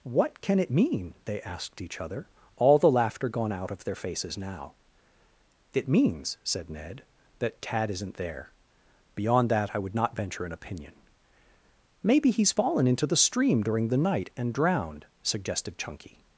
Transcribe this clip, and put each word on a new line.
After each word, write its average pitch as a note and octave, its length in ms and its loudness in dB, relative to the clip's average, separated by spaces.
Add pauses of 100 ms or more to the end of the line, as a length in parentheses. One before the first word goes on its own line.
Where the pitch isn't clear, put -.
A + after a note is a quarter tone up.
"What C#3 380 0
can G3 160 2
it F#3 140 0
mean?" C3+ 440 2 (120)
they G#2 160 -6
asked - 400 -10
each - 180 -10
other, F#2 280 -8 (280)
all C#3+ 220 8
the D#3 120 8
laughter A#2+ 380 2
gone A2+ 240 -2
out F#2 180 -6
of G2 140 -10
their F#2+ 120 -4
faces F2+ 420 -8
now. F#2+ 360 -10 (1000)
"It B2 160 -2
means," A2+ 520 2
said E2+ 280 -6
Ned, D#2 340 -12 (360)
"that A#2 200 -4
Tad A2 300 -2
isn't F#2+ 260 -6
there. D#2+ 380 -8 (600)
Beyond A#2 360 2
that, G#2+ 260 0
I - 20 -2
would F#2+ 160 -6
not A#2 220 0
venture F#2 300 -6
an E2+ 60 -10
opinion." E2 420 -12 (1080)
"Maybe C#4 280 4
he's G3+ 260 2
fallen A#3+ 320 2
into B2+ 200 2
the - 100 0
stream B3 480 2
during A2+ 240 0
the B2 80 0
night D3 400 0
and A#2+ 180 -4
drowned," A2+ 520 0 (180)
suggested - 540 -4
Chunky. - 420 -12 (160)